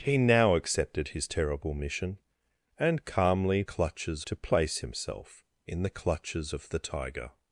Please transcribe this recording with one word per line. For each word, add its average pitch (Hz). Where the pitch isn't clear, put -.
He 139
now 117
accepted 76
his -
terrible 73
mission, 82
and 160
calmly 95
clutches -
to 82
place -
himself -
in 87
the 98
clutches -
of -
the 82
tiger. 65